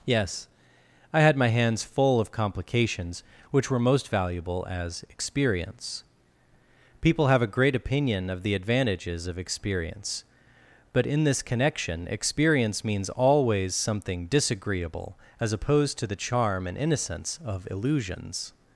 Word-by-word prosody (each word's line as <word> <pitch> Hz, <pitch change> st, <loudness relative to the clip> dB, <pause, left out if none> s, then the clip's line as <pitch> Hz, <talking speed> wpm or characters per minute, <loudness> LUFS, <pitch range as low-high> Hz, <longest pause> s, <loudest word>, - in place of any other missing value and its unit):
Yes. 110 Hz, -, 0 dB, 0.7 s
I 160 Hz, -, +6 dB
had 155 Hz, -1 st, +8 dB
my 125 Hz, -3 st, +4 dB
hands 115 Hz, -1 st, +2 dB
full 135 Hz, -3 st, +3 dB
of 110 Hz, -, -2 dB
complications 100 Hz, -3 st, -2 dB, 0.3 s
which 135 Hz, -2 st, +2 dB
were 130 Hz, -2 st, +1 dB
most 125 Hz, +2 st, +3 dB
valuable 90 Hz, -3 st, -2 dB
as 85 Hz, -1 st, -7 dB
"experience." 120 Hz, -12 st, -3 dB, 1.0 s
People 160 Hz, -2 st, +4 dB
have 130 Hz, -2 st, +6 dB
a 105 Hz, -5 st, -3 dB
great 130 Hz, +2 st, +4 dB
opinion 125 Hz, -8 st, -1 dB
of 95 Hz, -1 st, -6 dB
the 105 Hz, +1 st, 0 dB
advantages 95 Hz, -5 st, -1 dB
of 90 Hz, -1 st, -7 dB
experience. 95 Hz, +2 st, -4 dB, 0.7 s
But 125 Hz, -, +3 dB
in 150 Hz, +2 st, +1 dB
this 140 Hz, -4 st, +2 dB
connection 115 Hz, -, -1 dB
experience 115 Hz, -2 st, +2 dB
means 100 Hz, -4 st, -2 dB
always 115 Hz, -6 st, +3 dB
something 95 Hz, -5 st, -2 dB
disagreeable 95 Hz, -, -1 dB, 0.2 s
as 115 Hz, -2 st, -1 dB
opposed 145 Hz, +4 st, +1 dB
to 120 Hz, -, -3 dB
the 100 Hz, -, -5 dB
charm 105 Hz, -6 st, 0 dB
and 90 Hz, +4 st, -7 dB
innocence 150 Hz, 0 st, -1 dB
of 95 Hz, -4 st, -7 dB
illusions. 110 Hz, 0 st, -3 dB
110 Hz, 135 wpm, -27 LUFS, 95-130 Hz, 1.0 s, had